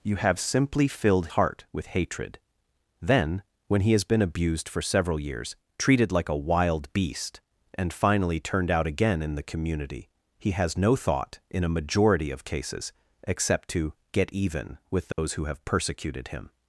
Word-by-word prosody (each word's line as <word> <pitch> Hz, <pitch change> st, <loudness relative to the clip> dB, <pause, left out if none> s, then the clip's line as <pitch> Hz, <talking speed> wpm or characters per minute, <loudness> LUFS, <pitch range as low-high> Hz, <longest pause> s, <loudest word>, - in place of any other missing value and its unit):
You 105 Hz, 0 st, 0 dB
have 90 Hz, -3 st, +2 dB
simply 140 Hz, +4 st, +3 dB
filled 95 Hz, -9 st, +2 dB
heart -, -, +1 dB
with -, -, -6 dB
hatred. -, -, -4 dB, 0.6 s
Then, 90 Hz, +6 st, +3 dB, 0.2 s
when 100 Hz, -1 st, +3 dB
he 110 Hz, +3 st, +4 dB
has 105 Hz, -3 st, +5 dB
been 110 Hz, -2 st, +4 dB
abused 85 Hz, -2 st, -1 dB
for -, -, -4 dB
several 90 Hz, -5 st, +1 dB
years, 75 Hz, -2 st, -7 dB, 0.2 s
treated 120 Hz, -7 st, +5 dB
like 85 Hz, -1 st, +1 dB
a 75 Hz, -, 0 dB
wild 80 Hz, 0 st, +1 dB
beast, 95 Hz, -6 st, -3 dB, 0.3 s
and 90 Hz, -3 st, -3 dB
finally 90 Hz, -3 st, +3 dB
turned 90 Hz, +2 st, -1 dB
out 80 Hz, -2 st, +3 dB
again 80 Hz, +3 st, +1 dB
in 75 Hz, -1 st, -4 dB
the 75 Hz, -, -5 dB
community, 80 Hz, -4 st, -6 dB, 0.3 s
he 105 Hz, -, -1 dB
has 85 Hz, -3 st, -1 dB
no 105 Hz, +8 st, +5 dB
thought, 70 Hz, -, -2 dB
in 90 Hz, -1 st, -1 dB
a 85 Hz, 0 st, 0 dB
majority 80 Hz, 0 st, +3 dB
of 65 Hz, -, -10 dB
cases, -, -, -6 dB, 0.3 s
except -, -, +1 dB
to 80 Hz, -3 st, -2 dB, 0.2 s
"get -, -, +2 dB
even" 95 Hz, -8 st, -4 dB
with -, -, -2 dB
those 80 Hz, -1 st, -3 dB
who 80 Hz, -, -4 dB
have 75 Hz, -2 st, -7 dB
persecuted -, -, -3 dB
him. -, -, -11 dB
85 Hz, 175 wpm, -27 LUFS, 80-100 Hz, 0.6 s, has